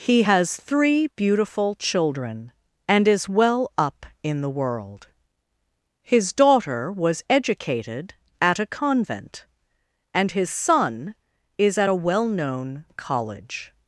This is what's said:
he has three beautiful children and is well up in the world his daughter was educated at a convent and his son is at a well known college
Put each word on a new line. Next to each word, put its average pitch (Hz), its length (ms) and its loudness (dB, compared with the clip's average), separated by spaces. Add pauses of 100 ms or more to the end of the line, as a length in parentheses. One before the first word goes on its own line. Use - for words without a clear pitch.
he 240 220 4
has 190 340 2
three 294 600 0
beautiful 202 580 0
children 127 760 -4 (340)
and 208 220 4
is 202 200 0
well 233 480 0
up - 300 -2 (160)
in 147 200 -2
the 139 140 -4
world 113 520 -6 (960)
his 214 280 2
daughter 196 640 4
was 165 360 -2
educated 160 880 -2 (260)
at 175 200 2
a 214 60 -2
convent 254 800 -4 (680)
and 190 160 0
his 185 200 -2
son 185 640 -2 (440)
is 202 180 2
at 196 140 2
a 196 80 2
well 185 340 0
known 139 580 -4 (100)
college 110 760 -8 (160)